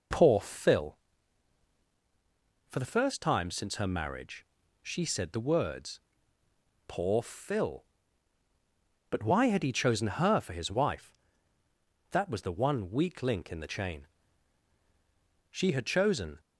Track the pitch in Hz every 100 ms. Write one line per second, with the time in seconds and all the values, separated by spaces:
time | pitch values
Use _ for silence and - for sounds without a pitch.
0 | _ - 165 104 - - - 104 76 -
1 | _ _ _ _ _ _ _ _ _ _
2 | _ _ _ _ _ _ _ 139 127 226
3 | 269 - 165 117 87 - 101 - 98 87
4 | 76 65 - - _ _ _ _ - -
5 | 165 - 87 117 120 165 92 65 - -
6 | _ _ _ _ _ _ _ _ - -
7 | 90 110 - - - 208 123 64 _ _
8 | _ _ _ _ _ _ _ _ _ _
9 | _ 95 107 185 262 196 147 - 131 110
10 | 107 101 185 196 - 87 80 101 139 76
11 | - _ _ _ _ _ _ _ _ _
12 | _ 175 202 107 98 87 135 139 90 117
13 | 180 - 127 98 - 82 76 - 92 76
14 | 69 _ _ _ _ _ _ _ _ _
15 | _ _ _ _ _ - 185 131 113 180
16 | 208 151 82 73 _